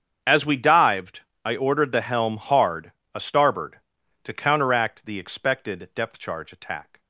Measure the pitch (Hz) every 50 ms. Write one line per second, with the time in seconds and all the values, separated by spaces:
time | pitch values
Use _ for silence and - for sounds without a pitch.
0 | _ _ _ _ _ 127 143 156 143 147 147 127 117 151 156 170 156 120 101 95
1 | 90 87 - - _ _ _ _ _ 113 117 - 135 135 143 147 147 135 120 117
2 | 107 113 123 120 113 113 110 104 - - 143 135 113 90 82 80 78 76 _ _
3 | _ _ _ 107 - - - 147 147 139 107 90 78 71 - _ _ _ _ _
4 | _ _ _ _ _ - 110 - - 143 147 151 139 127 123 117 113 110 _ -
5 | _ 110 104 98 87 - - - - 135 131 - _ 113 98 87 90 _ _ -
6 | 113 - - - - - 85 80 78 - - _ - - 87 76 78 _ _ _
7 | _